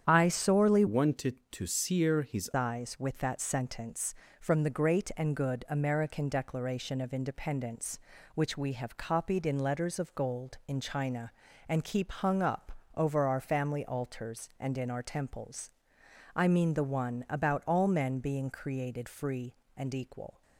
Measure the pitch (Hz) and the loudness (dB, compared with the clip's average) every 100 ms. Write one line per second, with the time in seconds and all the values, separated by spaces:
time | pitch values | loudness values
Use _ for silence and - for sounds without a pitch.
0 | - 165 170 - - 196 208 208 202 107 | 8 8 8 4 4 6 8 8 6 6
1 | 151 147 131 123 _ - 87 - - 185 | 4 2 -2 -4 _ -8 -4 -2 0 2
2 | 160 156 143 104 - 135 120 120 120 - | 4 2 0 -4 -2 0 0 -2 -8 -4
3 | 135 - 131 - - 139 123 - 117 - | -6 -2 -4 -4 -2 -2 -2 -6 -10 -6
4 | - - - - - 156 147 127 156 175 | -8 -8 -20 -10 0 2 2 2 2 2
5 | - - 156 143 131 127 - 147 147 147 | 0 -2 -2 0 0 -2 -4 -2 0 0
6 | 156 - 143 135 127 131 123 127 - 131 | 0 -2 -2 -2 -2 -6 -4 -4 -4 -4
7 | 127 131 131 - - 139 120 117 - - | -2 -4 -4 -4 -4 -2 -4 -6 -10 -10
8 | - - - - 156 - 139 123 135 - | -16 -20 -8 -2 -2 0 -4 -4 -8 -10
9 | - 165 - 190 160 139 135 143 175 170 | 0 0 2 0 2 0 0 0 -2 -4
10 | 165 - 131 123 131 - - 139 - 143 | -6 -2 -2 -4 -8 -14 -6 -6 -4 -4
11 | 135 123 117 _ - - - 160 - 208 | -2 -4 -8 _ -20 -20 -2 -2 0 -2
12 | 185 - 190 190 170 - - - _ - | -2 -2 0 2 2 -2 -10 -16 _ 0
13 | 160 147 135 131 - 147 143 147 - 127 | 2 2 2 0 0 0 0 -2 -4 -4
14 | 123 - 113 113 - _ 135 131 123 123 | -6 -8 -10 -10 -16 _ -4 -2 -2 -4
15 | - 151 139 - 113 - - _ _ _ | -4 -6 -6 -8 -10 -12 -14 _ _ _
16 | - - - - 180 175 170 156 139 135 | -20 -20 -8 2 4 6 4 2 0 0
17 | 123 120 123 143 151 143 - 175 196 175 | -2 -4 -6 0 2 0 2 2 4 2
18 | 131 131 139 139 135 - 147 131 127 120 | 2 -2 -2 -2 -4 -6 -6 -4 -4 -6
19 | 117 - 143 127 123 _ _ - 135 131 | -10 -6 -4 -4 -6 _ _ -8 -6 -6
20 | 123 - - _ _ | -8 -12 -14 _ _